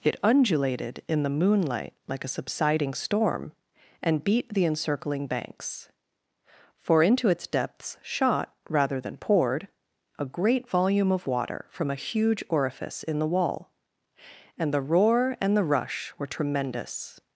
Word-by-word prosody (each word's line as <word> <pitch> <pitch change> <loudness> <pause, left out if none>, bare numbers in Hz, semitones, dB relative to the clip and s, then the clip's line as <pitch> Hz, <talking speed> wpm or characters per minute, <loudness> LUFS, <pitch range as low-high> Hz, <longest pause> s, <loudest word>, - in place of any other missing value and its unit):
It 150 - +1
undulated 155 - +3
in 155 -2 +1
the 140 - 0
moonlight 165 - +1
like 135 0 -5
a - - -6
subsiding 150 +2 0
storm, 210 +10 -1 0.5
and 155 -3 +1
beat 225 +2 +1
the 190 -3 +3
encircling 150 -2 -2
banks. - - -6 0.9
For 160 -1 +5
into 235 +4 +4
its 175 -1 0
depths - - -4
shot 260 -3 0
rather 140 -4 +1
than 130 - -8
poured 165 - +2 0.5
a 145 - -3
great 220 - +1
volume 190 0 +3
of 185 -4 -1
water 125 -2 -2
from 165 -6 -3
a 140 - -1
huge 220 +9 0
orifice 140 -6 -2
in 155 -2 -2
the 155 - +1
wall, 180 +2 -1 0.9
and 155 -3 -1
the 145 - +2
roar 225 - +3
and 195 +1 +2
the 210 - +4
rush 145 -5 -1
were 140 - -5
tremendous. 140 -4 -4
160 Hz, 145 wpm, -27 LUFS, 140-200 Hz, 0.9 s, For